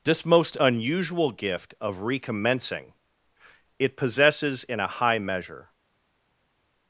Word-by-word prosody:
This 160 +1 +1
most 170 -1 +4
unusual 155 +6 +1
gift 100 - -6
of 100 -2 -6
recommencing 120 - -3 0.8
it 135 0 -1
possesses 145 +1 +3
in 120 -4 -6
a 95 - 0
high 115 +3 +1
measure. 95 -3 -7
125 Hz, 105 wpm, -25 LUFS, 110-150 Hz, 0.8 s, most